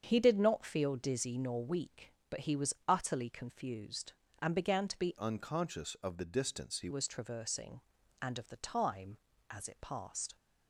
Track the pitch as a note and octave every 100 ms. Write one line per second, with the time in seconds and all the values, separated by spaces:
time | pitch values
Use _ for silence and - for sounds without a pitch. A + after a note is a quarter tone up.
0 | - A#3 A#3+ G3+ G#3 A3+ - D#3+ C#3+ C3
1 | C#3 B2 B2+ B2 B2+ A#2+ A#2+ F3 - -
2 | - _ _ - - C#3+ C#3 - - F3+
3 | - C#3+ A#2+ - A#2+ - C3 A2+ G#2 -
4 | - _ _ _ D#3+ D#3+ E3 F#3+ G3 -
5 | F3+ - A2 A2 - D#3 E3+ E2 D#2 -
6 | F#2+ F2 F2 B2 C3 - C2 - F2+ C#3
7 | - - A2+ A#2 A2+ - A2 B2+ _ _
8 | _ _ C3 B2 - A#2 - A#3 F#3+ F#2+
9 | F#2+ A2 _ _ _ G2+ - - - B2+
10 | F#2 - - - _ _